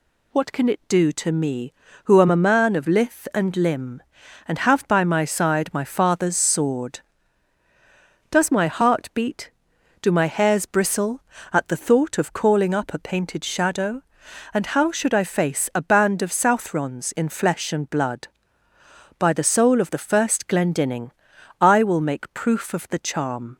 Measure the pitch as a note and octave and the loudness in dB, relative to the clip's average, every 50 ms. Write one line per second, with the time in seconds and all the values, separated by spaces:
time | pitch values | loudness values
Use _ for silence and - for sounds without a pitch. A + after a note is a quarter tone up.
0 | _ _ _ _ _ _ _ C#4 C4+ - - - B3 A#3+ - _ _ _ F#3+ F3+ | _ _ _ _ _ _ _ -4 -2 -2 -2 -2 0 0 0 _ _ _ 2 2
1 | E3+ D3+ - - - E3+ D#3+ D#3+ D#3+ D3 C3 B2 A#2+ C3 _ _ _ - - - | 2 2 0 -2 -4 -4 -2 -2 -2 -2 -4 -6 -8 -12 _ _ _ -20 -20 -12
2 | _ - G3+ F#3 F#3 F3 F3 E3+ F3 G3 A3 A3+ A3+ A3+ G3+ D#3+ C#3+ D#3+ F3 G#3 | _ 6 6 8 8 6 4 4 4 4 4 2 2 2 0 0 0 2 2 2
3 | A#3 A#3+ - - - - - G#3+ G3 F#3+ F3+ F3+ F3 E3+ D#3 C3 C3 B2+ B2 C#3 | 0 0 -4 -16 -16 -6 -4 -2 -2 -2 -2 0 0 0 -2 -4 -8 -10 -12 -14
4 | - _ _ - - - - - - - E3 D3+ - A#3+ C4 C#4 - - G#3 G3 | -18 _ _ -20 -20 -20 -20 -18 -8 -8 -6 0 2 2 2 2 2 0 0 2
5 | F3+ F3 E3+ D#3+ D#3 D3+ - - F3+ D#3+ D#3 D#3 D#3+ - - C#3+ C#3 - - - | 2 2 0 0 0 -2 -2 -2 0 0 0 0 -2 -4 -6 -8 -8 -6 -2 0
6 | F#3 F3+ F3 F3 F3+ F3+ F3 - - - - E3+ D3 C#3 C3 B2 B2 B2 - - | 2 2 2 0 -2 -4 -2 -2 0 0 0 0 -2 -2 -2 -4 -8 -10 -12 -16
7 | _ _ _ _ _ _ _ _ _ _ _ _ _ _ _ _ _ _ _ _ | _ _ _ _ _ _ _ _ _ _ _ _ _ _ _ _ _ _ _ _
8 | _ _ _ _ _ _ - D4+ D#4+ - C4+ G#3 E3+ D#3 - - A#3+ A#3+ A#3+ - | _ _ _ _ _ _ 2 2 2 4 2 2 2 0 0 2 2 2 2 0
9 | - - _ A3+ A#3 - - - - - _ _ _ _ _ _ _ _ _ _ | -4 -6 _ -4 -4 -4 -6 -10 -20 -20 _ _ _ _ _ _ _ _ _ _
10 | - G3+ F3 E3+ D#3+ D#3 - - G#3 G#3+ G#3 G3+ - _ - F#3+ G3 - - - | 0 2 2 2 2 0 0 0 2 2 2 0 -2 _ -2 -2 0 0 -2 -2
11 | G3+ G#3+ A#3+ - _ _ - - - - - F3 - - E3+ - - - A#3+ B3+ | -2 -4 -4 -10 _ _ -20 -20 -14 0 0 0 0 0 -6 -6 2 4 4 4
12 | D4 - - - D#3 - _ - - G#3+ G#3+ G3+ G3 F#3 F#3+ G3+ G3+ - - - | 4 0 -2 -4 -4 -4 _ 0 2 2 4 4 2 0 -2 -4 -4 -6 -10 -10
13 | _ - F#3+ F#3 F#3 - - D#3+ - - - - F3+ F#3 F#3 G3 F#3+ G3+ A#3 C4 | _ -6 -4 -4 -4 -4 -8 -10 -8 -6 -4 -2 -2 -2 -2 -4 -4 -6 -6 -10
14 | _ _ _ _ - - - - - - - G#3+ G3+ - - C#4 D4+ E4 E4 - | _ _ _ _ -20 -20 -20 -20 -20 -4 -4 -4 -4 0 0 0 0 0 -2 -2
15 | - C4+ - G3+ F#3 - - - E3 C#3+ C3+ - - - _ F3+ D#3+ _ G#3 G3+ | -2 0 0 0 0 0 -2 -2 -2 0 -2 -4 -6 -4 _ -6 0 _ 4 4
16 | G#3 G3+ G3+ F3+ F#3 F3+ - - - A#3+ A#3+ A#3 - - - D#3 C#3 C3+ B2+ B2 | 4 2 0 -2 -4 -4 -4 0 2 2 0 0 -4 -6 -6 -4 -4 -6 -8 -10
17 | - - - - D#3+ D#3 - - - F#3 E3 - - - - D3+ D3 - - D3 | -10 -8 -4 -4 -4 -4 -4 0 0 0 0 -2 -6 -6 -6 -6 -6 -4 -2 -2
18 | C#3 B2+ B2 B2 - - _ _ _ _ _ _ _ _ _ _ _ - - - | -2 -2 -4 -8 -12 -20 _ _ _ _ _ _ _ _ _ _ _ -20 -20 -20
19 | - _ _ _ F#3 E3+ D#3+ E3 D3 - - A3+ A#3 B3 B3+ A#3 F#3+ - - C#3+ | -20 _ _ _ 0 2 2 2 0 0 2 4 4 4 4 2 0 -2 -4 -8
20 | - - A3 G#3 A3+ A3 - - - - G3 F3+ F3+ F3 D#3+ - C#3+ C3 B2 A#2+ | -4 0 2 2 2 0 -2 -6 -4 -2 0 0 0 0 0 0 -2 -2 -2 -8
21 | A#2+ C3 _ _ _ _ _ - - - - _ F3 F#3 D4+ G#3+ A3+ G3+ F3+ D#3+ | -10 -12 _ _ _ _ _ -20 -20 -20 -2 _ 6 6 6 6 4 2 2 0
22 | D#3 D3+ C#3+ - - - _ - - A#3 A3+ G3 - - - F3 - _ - E3 | 0 0 -2 -4 -8 -14 _ -4 -2 -2 -2 -2 -2 -8 -8 -8 -6 _ -8 -6
23 | - - - E3 C#3 C3 B2 A#2+ A#2+ A#2 B2+ | -6 -6 -4 -4 -4 -4 -6 -8 -10 -12 -12